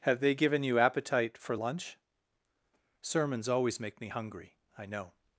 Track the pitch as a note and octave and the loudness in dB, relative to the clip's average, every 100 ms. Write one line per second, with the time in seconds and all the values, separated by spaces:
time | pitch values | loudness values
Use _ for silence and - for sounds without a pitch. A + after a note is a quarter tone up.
0 | - B2+ C#3 C#3 D3+ D3 C#3 A#2+ B2 C3+ | 0 2 2 4 2 2 2 4 4 4
1 | - B2+ A2+ - - A2+ A2+ E3 - - | 0 0 0 -6 -6 -4 -2 -6 -10 -16
2 | _ _ _ _ _ _ _ _ _ _ | _ _ _ _ _ _ _ _ _ _
3 | - E3 D3 B2 A2 B2+ B2 - G#2+ - | -2 0 0 -2 0 2 2 0 -8 -10
4 | A2 A#2+ A2 F#2+ F2 _ _ - G2+ G#2 | -10 -8 -8 -12 -18 _ _ -14 -8 -8
5 | F#2 _ _ | -8 _ _